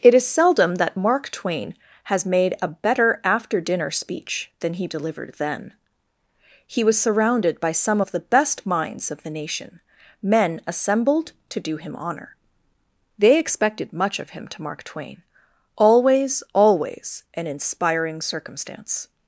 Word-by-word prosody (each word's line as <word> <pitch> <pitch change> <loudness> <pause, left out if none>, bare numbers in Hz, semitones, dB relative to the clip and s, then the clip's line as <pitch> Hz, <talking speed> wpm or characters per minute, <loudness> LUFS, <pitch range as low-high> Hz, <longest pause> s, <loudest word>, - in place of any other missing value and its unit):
It 245 0 +9
is 255 -1 +6
seldom 310 - +6
that 175 0 -1
Mark 225 +8 0
Twain - - -6 0.3
has 195 -2 -1
made 185 0 +1
a - - -2
better 230 - +1
after 225 -2 +1
dinner 175 -2 -3
speech - - -5
than 170 0 -4
he 185 -1 -5
delivered 160 -1 -9
then. 150 0 -6 0.9
He 240 - -2
was 220 0 +5
surrounded 220 -4 +2
by 165 -1 -2
some 210 +6 +3
of 195 -1 -2
the 175 - -3
best 260 - +2
minds 170 -4 -3
of 150 0 -11
the 160 - -11
nation, 155 +2 -8 0.4
men 200 -5 +2
assembled 235 - +2 0.2
to - - -6
do 155 -1 -6
him 155 - -12
honor. - - -10 0.8
They 215 +9 +7
expected 215 -9 -1
much 195 +4 -2
of - - -13
him - - -14
to - - -13
Mark - - -10
Twain - - -13 0.6
always 260 +5 +5
always 200 -4 +2
an 165 0 -7
inspiring 160 +2 -2
circumstance. - - -5
195 Hz, 150 wpm, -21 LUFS, 165-230 Hz, 0.9 s, It